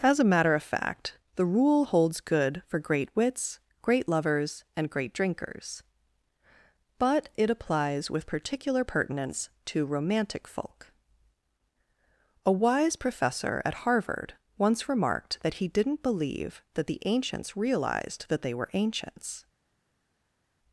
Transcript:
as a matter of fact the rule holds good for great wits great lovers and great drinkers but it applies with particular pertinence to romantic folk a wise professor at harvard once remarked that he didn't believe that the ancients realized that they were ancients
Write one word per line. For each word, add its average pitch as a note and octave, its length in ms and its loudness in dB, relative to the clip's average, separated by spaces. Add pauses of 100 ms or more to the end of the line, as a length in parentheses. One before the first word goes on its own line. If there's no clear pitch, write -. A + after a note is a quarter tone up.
as C#4 160 6
a C#4+ 40 6
matter E3 320 6
of D3+ 80 -2
fact - 560 -6 (160)
the F#3 100 2
rule C#4 400 4
holds E3 360 2
good D3 460 0
for E3+ 120 -2
great D3 360 -2
wits - 440 0 (240)
great B3 260 2
lovers D3+ 540 0 (120)
and D#3 140 -2
great C3+ 240 -4
drinkers - 720 -4 (1120)
but C4+ 380 2
it G#3+ 160 2
applies D3 580 0
with D#3 160 -2
particular B3+ 580 -2
pertinence C#3+ 680 -4 (160)
to D3+ 200 -2
romantic E3 600 -2
folk - 460 -12 (1500)
a F#3+ 60 4
wise B3 440 2
professor - 680 -2
at - 200 -6
harvard - 480 -2 (240)
once G#3+ 300 2
remarked E3+ 540 0
that D#3+ 140 -2
he F#3 120 -2
didn't A#3 340 0
believe F3 600 -4 (140)
that D#3+ 120 -2
the D#3+ 160 -6
ancients - 520 -2
realized G3+ 760 -2
that D3+ 120 0
they B2 120 -4
were A#2+ 180 -6
ancients - 720 -4 (1300)